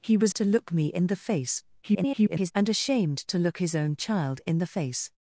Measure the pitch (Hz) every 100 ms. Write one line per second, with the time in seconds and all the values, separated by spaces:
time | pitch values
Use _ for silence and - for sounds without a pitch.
0 | - 220 214 - 202 226 - 170 151 -
1 | 180 196 - 180 127 - _ - - 208
2 | 277 269 208 170 185 202 208 214 - 262
3 | 165 143 - 175 175 165 175 160 151 151
4 | - 208 139 135 - 165 175 196 139 123
5 | - _ _